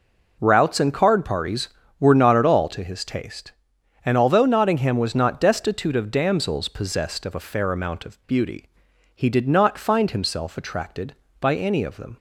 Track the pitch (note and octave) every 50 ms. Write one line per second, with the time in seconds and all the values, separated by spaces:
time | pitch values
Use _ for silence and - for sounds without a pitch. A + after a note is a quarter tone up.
0 | _ _ _ _ _ _ _ _ G#2+ A2 G#2+ A2 C#3 E3+ - - D3+ C#3+ C#3 -
1 | F#3+ G3+ A3+ G#3 - - G2+ F2+ D#2+ F2 G#2 B2 - - _ _ _ _ _ _
2 | C#3 C#3+ C#3 C3+ B2+ A#2+ A#2+ A#2 A#2+ D#3+ D#3+ G#2 D#2 - - - F#2 F2+ F#2 -
3 | - - - - - - - - - - _ _ _ _ _ _ _ _ _ _
4 | _ B2 B2 B2 A#2+ B2+ E3 G#3+ C4 C4 A#3 A3 G#3+ G3 F3 C3 C3 C3 B2 A#2+
5 | A#2 A#2 - C3+ B2 A#2+ - - D#3+ F#3+ A3 - - G#3 G3+ - - E3 C3+ B2
6 | G#2+ G#2+ A2+ C#3 D#3 F#3+ G3 E3 - - D#2 C#2+ C2+ - _ - G#2 F2+ - F2+
7 | D#2 - - - - F#2+ - F#2 - - - G#2+ G2+ F#2+ F#2 F2+ F2+ F2 E2+ E2+
8 | - - - _ _ - B2+ B2+ A2+ - G#1 G1+ - _ _ _ _ _ _ _
9 | _ _ _ _ - B2 A2+ B2 A#2+ C3 D3+ F#3 G#3 G3+ - - - - G#3+ A3+
10 | G#3+ F#3+ - G2+ F2+ - - E2+ E2 F2+ - - - - - F2+ D#2+ - _ F2
11 | F#2+ C3 - _ _ _ _ _ - C3+ D3+ E3+ F3+ G3 G#3 D#3 G2 C#2+ - -
12 | - - A#2+ _